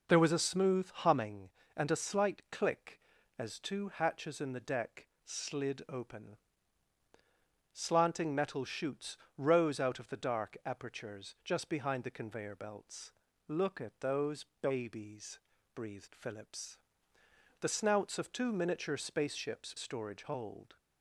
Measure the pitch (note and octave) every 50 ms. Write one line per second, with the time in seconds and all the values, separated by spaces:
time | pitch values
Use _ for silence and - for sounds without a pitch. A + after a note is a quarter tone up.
0 | _ - F3 E3+ E3 D#3 E3 D#3+ - - - F#3 F#3+ F#3+ F#3 F#3 F3+ - - -
1 | - F3 D3+ C3 A2 G#2 G#2 G2+ F#2+ F#2 _ _ _ _ _ - D3 D3 D#3+ -
2 | - - - G3 G3+ G3+ - - _ _ - - G#3+ E3 - _ _ - - _
3 | _ _ _ _ _ _ _ - A#2 G#2+ - - - - G3 G3+ G3+ G3 - -
4 | D#3+ D#3+ - - - E3 C#3 - D3+ C3+ B2+ B2 A#2 - C3+ B2 A2 - _ -
5 | - _ _ _ _ - - - - - D#3 C#3+ C#3 C#3 C#3 C3 - - D#3 B2+
6 | A#2 _ - G#2+ A2 G#2+ G#2 _ _ _ _ _ _ _ _ _ _ _ _ _
7 | _ _ - _ _ _ _ _ _ _ _ _ _ _ _ - - - E3+ E3
8 | E3+ E3+ D#3+ - E3+ D#3 C#3 C#3+ D3 - - C#3+ B2+ - - - E3+ D3 A#2+ _
9 | - - - _ - _ _ - C3+ D3 E3 F3 E3 D#3 C3+ - C#3 B2+ B2 -
10 | B2 - C#3 G#2+ - C3+ A#2+ A2+ G#2 - - - _ C3+ B2+ _ - A2+ - -
11 | - G#2+ G#2 G2 G2 - - _ _ - F#3 - - _ E3 D3 A#2+ C#3 C3+ B2+
12 | A2+ B2 _ - A#2+ A2 - A2+ G#2 G#2 G2+ _ G#2 G#2+ G#2 G#2 - _ - -
13 | - - _ _ _ _ _ _ _ - D3+ E3 F#3+ F#3+ - - B2 G#2 _ _
14 | - C3 C3+ C#3 D3 D3 D3+ C#3+ - _ _ _ - C#3 C3+ B2+ A#2+ A2 - A2
15 | G#2 G#2 G#2+ G#2 - - - - _ _ _ _ _ _ _ C3 A#2 G#2+ G2+ G2
16 | - - - - - B2+ G#2 A2 A2 _ - - - - - _ _ _ _ _
17 | _ _ _ _ _ _ _ _ _ _ _ _ - D#3 - - A3 G#3 G#3 G#3
18 | F#3+ - - - D#3+ - - - B3+ B3 A3 F3+ F3 E3+ F3 - - - F3 -
19 | - - _ D#3+ D3 C#3+ - - - B2+ G#2+ - - - - - - - D3 A#2+
20 | G#2+ G#2 G2+ - - - D3 B2+ A2+ G2+ - - - _ - _ _ _ _ _